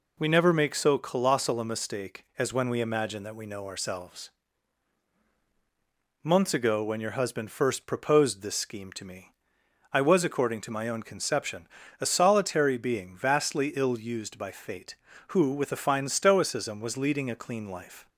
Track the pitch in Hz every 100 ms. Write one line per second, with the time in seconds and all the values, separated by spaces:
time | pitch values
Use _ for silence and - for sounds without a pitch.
0 | _ _ 156 165 175 160 147 - 151 139
1 | - 127 127 135 - 117 113 113 - 104
2 | 98 - _ - 123 120 123 120 113 110
3 | 107 104 101 110 107 101 98 92 - 92
4 | 90 - - _ _ _ _ _ _ _
5 | _ _ _ _ _ _ _ _ _ _
6 | _ _ 147 185 190 143 117 107 107 110
7 | 110 131 123 - 110 - 135 - - 123
8 | - 151 139 98 101 - - 104 95 -
9 | 98 92 - _ _ _ _ _ _ 139
10 | 139 185 165 - 123 110 110 110 113 113
11 | - 98 - 143 - 92 87 - - _
12 | 135 - 180 208 190 160 143 123 127 117
13 | 92 92 131 147 - 156 139 139 135 120
14 | 113 117 104 107 98 - - 92 - -
15 | _ - - 190 139 143 139 - - 139
16 | 135 - 196 196 165 120 104 104 113 123
17 | 139 143 131 113 - 117 104 90 92 -
18 | -